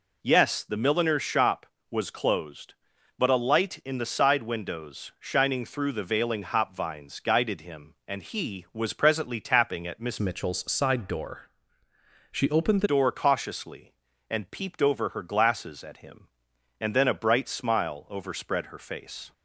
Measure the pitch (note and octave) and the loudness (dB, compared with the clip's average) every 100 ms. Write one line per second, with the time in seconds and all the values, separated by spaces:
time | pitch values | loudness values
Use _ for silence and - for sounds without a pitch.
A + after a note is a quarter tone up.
0 | _ _ A#2 E3 C#3+ - - G#2+ B2+ D#3 | _ _ 4 6 6 0 -4 0 2 2
1 | E3 D3+ - C#3+ A#2+ F#2 - _ _ A2+ | 2 0 0 2 4 2 -8 _ _ -4
2 | G2 - B2+ G2 D2+ D2 - _ _ _ | -4 -2 2 2 -2 -14 -20 _ _ _
3 | _ _ B2+ B2+ A#2+ D#3 G3 - C3+ C3 | _ _ 4 4 4 4 2 -6 -6 -4
4 | A#2+ - C#3 C#3+ A2+ A#2 F#2+ E2 D2+ C#2 | -4 2 4 4 0 -4 -4 -8 -10 -14
5 | - _ - C#3+ C3+ B2+ A#2+ - C#3+ A2 | -18 _ -2 2 2 0 -4 -4 -2 -2
6 | F2+ A2 A#2 A2 G2+ A2+ A2 F#2 E2+ D2+ | -2 0 0 -2 -2 0 0 -2 -6 -6
7 | C#2+ - - A2+ B2 F2+ D#2 D#2 D2 _ | -14 -8 2 2 2 -6 -10 -14 -16 _
8 | - G2 - A3 D3 F#2+ - A2 A2+ - | -10 -10 -8 -6 -6 -8 -12 -4 -4 4
9 | D3+ D#3 - A#2+ - B2+ A#2 F2 F2 - | 4 4 -4 -8 2 2 2 -2 -6 -6
10 | A#2+ - G2 - F#2 F2+ - - C3+ B2+ | -6 -2 -4 -2 -4 -4 -6 -2 0 0
11 | F#2+ D#2+ D#2 - - _ _ _ _ _ | -2 -6 -6 -12 -18 _ _ _ _ _
12 | _ _ _ - C#3 D#3 E3 G3+ G3 C#3+ | _ _ _ -2 2 2 2 2 2 4
13 | C3 - C#3+ C3+ - - - C#2+ - _ | 2 4 2 2 0 -10 -12 -16 -18 _
14 | _ _ _ A2 F#2+ - F#3+ - C#3+ A#2 | _ _ _ -6 -6 -8 -10 2 2 2
15 | G#2+ G#2+ F2 G2+ A2+ A#2+ F2 D2 D#2 D2 | -2 -4 -2 2 4 2 -10 -12 -14 -14
16 | D2 - - _ _ _ _ _ A2 A#2 | -20 -20 -20 _ _ _ _ _ 0 2
17 | C3+ F#2 A2 A#2+ B2+ - A#2+ A2 E2+ D2 | 2 2 2 2 0 -6 0 0 0 -6
18 | - G2+ F#2 F2 - F2+ D#2+ D2 - D#2+ | -8 -8 -8 -10 -4 -4 -4 -16 -12 -12
19 | - - - _ | -10 -16 -16 _